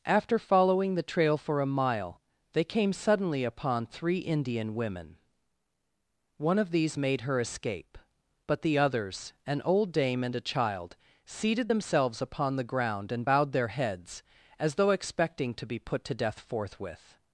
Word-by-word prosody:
After 210 +5 +3
following 190 -1 +4
the 170 - 0
trail 155 -2 +3
for 145 +1 -1
a 140 - 0
mile, 125 -10 -1 0.3
they 160 - +3
came 205 +2 +1
suddenly 190 - +1
upon 120 0 -2
three 170 +10 -2
Indian 125 -10 -2
women. 90 -8 -6 1.2
One 165 +6 +2
of 215 -5 +1
these 160 -3 +1
made 135 -3 0
her 130 -1 0
escape; 115 - -6 0.5
but 150 - 0
the 155 -4 +2
others, 120 -9 0
an 145 +1 -2
old 185 +4 +3
dame 130 -6 +1
and 125 0 -3
a 120 - -7
child, 100 - -1 0.3
seated 225 +3 -1
themselves 155 - +1
upon 135 -3 -2
the 125 -4 -4
ground 110 -6 -2
and 120 0 -3
bowed 140 +2 +4
their 125 -4 +1
heads, 90 -3 -5 0.3
as 155 -2 0
though 200 0 +5
expecting 165 - -1
to 105 - -9
be 120 -2 -5
put - - -5
to - - -4
death - - -3
forthwith. - - -8
140 Hz, 165 wpm, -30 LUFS, 120-170 Hz, 1.2 s, though